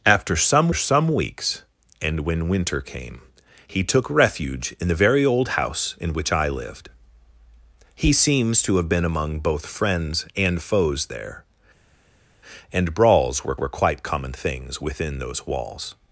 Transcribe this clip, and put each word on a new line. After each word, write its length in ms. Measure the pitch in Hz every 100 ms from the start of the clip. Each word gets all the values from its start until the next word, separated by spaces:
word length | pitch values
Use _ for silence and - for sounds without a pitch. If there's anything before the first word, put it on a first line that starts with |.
"After 300 | 107 101 -
some 340 | 85 - 143 170
some 360 | - - 139 160
weeks, 560 | 135 69 - - - _ _ _ _
and 220 | 78 80
when 260 | 76 82 82
winter 320 | 95 87 71
came, 400 | - 67 62 62 - _ _ - -
he 160 | 95
took 260 | 87 131 127
refuge 640 | 147 117 - 71 65 - -
in 80 | 87
the 60 |
very 320 | 82 101 139 139
old 240 | 123 127
house 460 | - - - - -
in 140 | 82
which 180 | 78 78
I 160 | 82 73
lived. 400 | 67 55 - - - - - - - - - - _ -
He 200 | - 156
seems 480 | 143 - 139 113 113
to 160 | - 95
have 100 | 82
been 160 | 87
among 360 | 85 80 76 78
both 260 | 80 73 -
friends 600 | - 104 90 78 78 - 101
and 240 | 95 87
foes 460 | - 104 80 69 -
there, 360 | 60 52 - _ _ _ _ _ _ _ _ _ _ - - -
and 220 | 92 87
brawls 500 | 80 113 90 62 65
were 120 | - 69
were 120 | 69
quite 340 | - 87 73
common 300 | - 76 65
things 480 | 67 82 65 64 -
within 400 | 73 - 78 67
those 260 | 62 60 -
walls. 480 | 67 55 - - - _